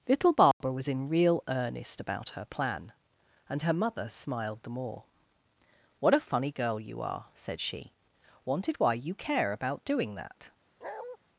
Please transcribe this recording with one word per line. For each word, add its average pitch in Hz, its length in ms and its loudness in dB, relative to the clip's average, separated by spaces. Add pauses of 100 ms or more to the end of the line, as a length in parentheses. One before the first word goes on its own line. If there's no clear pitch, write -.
Little 311 260 6
Barbara 139 380 6
was 127 160 -2
in 135 220 -2
real 170 380 4
earnest 123 520 -4
about 104 300 -6
her 101 160 -8
plan 110 480 -6 (560)
and 143 140 -2
her 165 100 2
mother 175 360 0
smiled 113 540 -6
the - 60 -10
more. 120 360 -8 (960)
What - 140 6
a 202 60 4
funny 139 320 0
girl 117 280 -2
you 113 220 -8
are, 98 320 -4
said - 260 -8
she. - 340 -8 (520)
'Wanted 175 340 -2
why 127 140 4
you 131 200 -4
care 202 380 0
about 127 320 -4
doing 165 320 -2
that? - 360 -12 (880)